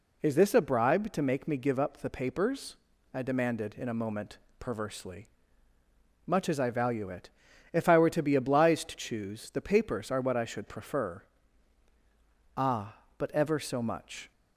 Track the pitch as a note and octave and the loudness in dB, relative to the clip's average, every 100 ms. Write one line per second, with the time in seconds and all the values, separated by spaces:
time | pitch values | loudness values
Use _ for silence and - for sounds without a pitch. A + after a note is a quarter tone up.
0 | _ _ D#3 C#3 G3+ B3 D3+ B2 B2 F3+ | _ _ 0 4 6 4 2 2 4 2
1 | G#3+ - C#3 C#3 - C#3+ C#3 B2+ D3 - | 0 -2 0 0 -2 -2 0 0 -2 -4
2 | C3+ - C3 D3+ G#3 C4+ - - _ _ | -10 -4 -4 0 -2 -2 -10 -18 _ _
3 | _ C3 C3 C3 B2 A#2 G#2+ G#2 B2 A#2 | _ -6 -2 0 0 -2 -6 -6 -6 -4
4 | A2+ G#2 G#2 - _ _ - A2 G#2+ - | -4 -4 -8 -14 _ _ -6 -4 -6 -8
5 | F#2 F#2 - _ _ _ _ _ _ _ | -12 -14 -18 _ _ _ _ _ _ _
6 | _ _ - F#3 F#3 C#3+ B2 B2 B2 A#2 | _ _ -2 0 0 0 0 0 0 0
7 | F#2+ F2+ - _ _ - _ E3+ F3+ E3 | -6 -10 -14 _ _ -20 _ 0 6 6
8 | E3 E3+ D3 C#3 B2 C#3 E3 D#3 - - | 6 2 2 2 4 6 6 4 -2 -12
9 | - A2+ G2 G#2+ - C#3+ - G#3 A3 G#2 | -8 -6 -6 -10 -8 -10 2 2 2 -4
10 | - C3 B2+ B2 A#2 - G2+ - - C#3+ | -2 -2 0 0 -2 -8 -10 -14 -4 -2
11 | G2+ F2 _ _ _ _ _ _ _ _ | -2 -6 _ _ _ _ _ _ _ _
12 | _ _ _ _ _ - C3+ A#2 G2+ - | _ _ _ _ _ -2 0 0 -6 -16
13 | _ _ C#3+ D3+ D3 D3+ - B2+ A2+ F2 | _ _ -4 0 0 0 -2 -4 -4 -6
14 | - - - _ _ | -10 -16 -16 _ _